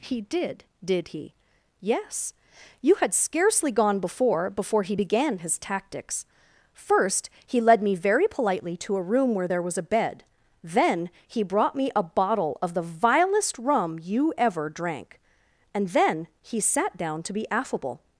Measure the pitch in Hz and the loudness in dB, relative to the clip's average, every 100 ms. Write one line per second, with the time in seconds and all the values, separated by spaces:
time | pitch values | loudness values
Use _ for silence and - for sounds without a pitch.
0 | - 247 202 339 294 - _ _ 175 185 | -6 -8 -4 -4 -4 -8 _ _ -2 -2
1 | 170 156 - _ _ _ _ _ 185 302 | -2 -12 -12 _ _ _ _ _ -2 -2
2 | 427 - - _ _ - - _ 262 415 | -4 -8 -10 _ _ -20 -20 _ 2 4
3 | 254 - - 311 403 427 302 220 208 196 | 2 0 0 2 2 2 0 2 2 2
4 | 180 - 254 165 185 196 196 214 185 202 | -4 0 2 2 -2 -4 -2 -2 0 -2
5 | 196 214 302 190 165 - - 196 _ 139 | 0 0 0 -2 -4 -6 -4 -6 _ -14
6 | - - - _ _ _ _ - - 403 | -10 -10 -12 _ _ _ _ -20 2 2
7 | 196 - - - _ 247 226 226 208 185 | 2 -2 -6 -20 _ 2 6 6 4 0
8 | 196 233 427 - 214 190 175 175 - 196 | 2 2 2 0 0 0 -4 -8 -4 -4
9 | 175 247 262 202 180 175 175 180 165 220 | 0 2 2 0 0 -2 -2 -4 -2 0
10 | 165 - _ _ _ _ 165 190 330 175 | 0 -6 _ _ _ _ -2 2 2 2
11 | 175 _ _ 233 190 202 - 269 269 - | -4 _ _ -4 0 2 2 0 0 0
12 | 170 - 190 220 160 - 180 180 170 165 | 0 0 2 2 0 -2 -2 -2 -6 0
13 | 233 277 370 415 403 - 240 277 170 165 | 2 4 4 2 0 -4 0 0 0 -6
14 | 170 220 311 - 233 165 151 156 170 139 | -2 0 0 2 0 0 -6 -4 -6 -6
15 | 82 - _ _ _ _ _ 208 196 233 | -12 -20 _ _ _ _ _ -4 0 2
16 | 370 160 165 _ - 226 - - 359 - | 2 0 -8 _ -8 -2 0 0 -2 -4
17 | 165 156 - 185 180 214 262 208 131 127 | -6 -6 -6 -6 -4 -4 -4 -6 -6 -10
18 | _ | _